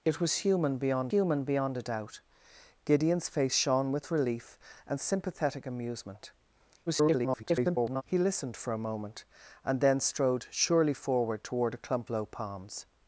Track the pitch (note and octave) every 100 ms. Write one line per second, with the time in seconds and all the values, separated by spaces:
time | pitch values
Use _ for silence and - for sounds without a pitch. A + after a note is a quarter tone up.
0 | - D3+ E3+ - G3 F#3+ D3+ C3 C3+ C3
1 | B2+ G#3 F#3 D3 C3+ C#3 C3+ B2+ A#2+ A2
2 | G#2 - _ _ - - - _ - D3
3 | D#3+ F3 - - C3+ - - C3 C3+ C#3+
4 | - D#3+ B2 A#2 - - - - - C#3
5 | - G3 F#3 - D3 C3+ C3 B2 A#2+ A#2+
6 | G#2 G2 - _ _ _ _ _ - D3+
7 | D3+ C#3 A#2+ B2+ - E3 B2 D3+ A#2+ C3+
8 | - F3+ F#3 F#3 C3 A2 - A2 A2+ A2
9 | G#2 - - - - - - C3+ C3+ C3+
10 | - - C3+ B2+ - - - E3+ D3+ C#3
11 | - B2+ A2+ A2 - B2 A#2+ A#2 - B2+
12 | A#2 A2+ G#2+ - G#2+ G2 G2+ - - _